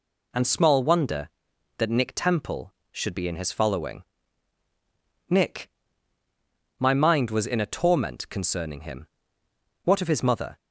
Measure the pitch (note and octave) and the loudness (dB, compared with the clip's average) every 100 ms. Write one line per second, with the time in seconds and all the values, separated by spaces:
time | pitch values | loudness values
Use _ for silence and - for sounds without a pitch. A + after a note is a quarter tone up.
0 | _ _ _ B2 B2 - E3 C3+ B2+ E3+ | _ _ _ -2 0 4 4 4 4 2
1 | C#3+ D2 D2 _ _ _ _ - A2+ A#2 | 2 -2 -6 _ _ _ _ -4 0 2
2 | B2+ - F3+ F3 - C#2+ D2 _ _ - | 0 -2 0 0 -2 -6 -8 _ _ -6
3 | G#2 F2+ F2 E2 F#2 - A2 F#2+ D2 G#1 | -6 -2 -4 -4 -6 0 0 0 -4 -10
4 | - _ _ _ _ _ _ _ _ _ | -18 _ _ _ _ _ _ _ _ _
5 | _ _ _ F#3+ E3+ - - _ _ _ | _ _ _ 2 2 -4 -18 _ _ _
6 | _ _ _ _ _ _ _ _ C3 C3+ | _ _ _ _ _ _ _ _ 0 4
7 | D#3 D#3 A#2 A2 G#2+ A#2 G#2+ - F3 E3+ | 4 2 2 0 0 -2 -2 0 2 2
8 | E2+ A#1+ - G2+ F#2 F#2 D#2+ C#2+ D2+ C2 | 0 -6 -8 -6 -4 -4 -6 -8 -10 -12
9 | D#2+ _ _ _ _ _ _ _ - G3 | -14 _ _ _ _ _ _ _ 0 0
10 | D#3+ C3+ B2+ A#2 - - _ | 0 0 0 0 -4 -12 _